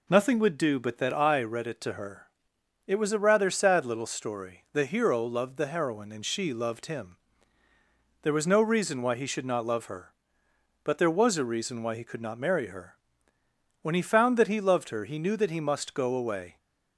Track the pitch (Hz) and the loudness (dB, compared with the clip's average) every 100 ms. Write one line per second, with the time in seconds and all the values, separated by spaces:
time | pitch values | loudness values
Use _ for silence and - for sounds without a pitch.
0 | _ 196 - 233 214 139 160 135 120 - | _ 4 6 4 2 4 2 2 -2 -2
1 | 131 139 151 147 110 117 117 110 123 101 | -2 2 2 2 0 -4 -6 -6 -8 -6
2 | 101 95 - _ _ _ _ _ - 196 | -10 -14 -20 _ _ _ _ _ -4 -2
3 | 208 220 208 214 190 - 196 180 127 113 | 0 2 4 4 4 4 4 4 2 -4
4 | 113 - 120 104 92 92 _ 147 135 208 | -4 -6 -8 -8 -10 -16 _ -2 -2 0
5 | 220 120 120 117 127 135 139 170 139 104 | 0 0 -2 -4 -6 -4 -4 -2 -4 -6
6 | 104 107 104 - 180 117 117 113 - 151 | -12 -10 -6 -4 -4 -2 -4 -6 -8 -10
7 | 92 90 _ _ _ _ _ _ _ _ | -10 -20 _ _ _ _ _ _ _ _
8 | _ _ 156 151 156 202 220 226 160 135 | _ _ 0 0 4 4 4 2 0 -2
9 | 123 120 135 - 131 120 117 117 - 95 | -2 -2 -4 -6 -2 -2 -2 -4 -4 -14
10 | - _ _ _ _ _ _ _ - 147 | -14 _ _ _ _ _ _ _ -4 2
11 | 170 165 240 170 123 117 113 120 113 113 | 2 4 2 2 -2 -2 -4 -6 -6 -6
12 | 120 117 113 113 147 180 104 92 90 _ | -10 -10 -10 -6 -2 -2 -4 -12 -16 _
13 | _ _ _ _ _ _ _ _ 160 175 | _ _ _ _ _ _ _ _ -2 -2
14 | 170 220 240 240 220 214 190 175 - 113 | 4 4 4 4 2 2 4 2 2 -8
15 | 104 151 170 214 202 165 147 143 - - | -6 -4 -4 -2 -2 -2 -2 -4 -4 -4
16 | 127 127 117 98 87 _ _ _ _ | -2 -2 -2 -6 -10 _ _ _ _